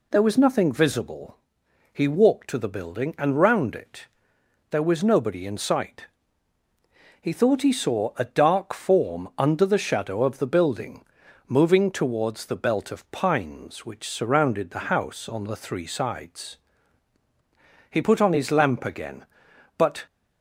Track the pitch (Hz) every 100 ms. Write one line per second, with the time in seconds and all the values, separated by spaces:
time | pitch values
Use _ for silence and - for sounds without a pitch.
0 | _ 202 214 226 269 247 175 117 151 120
1 | 90 76 73 _ _ _ _ _ _ -
2 | 143 156 214 - - 131 104 101 85 92
3 | 143 - 143 135 185 233 120 - - -
4 | - _ _ _ _ _ _ 151 160 160
5 | 208 202 110 90 95 104 - 156 - -
6 | - _ _ _ _ _ _ _ _ _
7 | _ _ 175 165 247 269 285 - - 113
8 | 107 - 120 - 151 190 - - - 190
9 | 104 85 90 - 139 156 196 202 - 113
10 | 98 98 135 135 131 175 165 113 113 -
11 | _ _ _ _ _ 123 160 185 196 -
12 | 139 113 110 110 - 95 120 104 - 101
13 | _ - 190 143 78 69 - - 113 104
14 | - - 113 147 143 101 90 - - 170
15 | - - - 113 104 107 - 98 82 -
16 | 127 82 80 - - - _ _ _ _
17 | _ _ _ _ _ _ _ _ _ 165
18 | - 220 208 156 131 151 143 120 107 87
19 | 73 67 _ _ _ _ _ - 160 -
20 | - _ _ _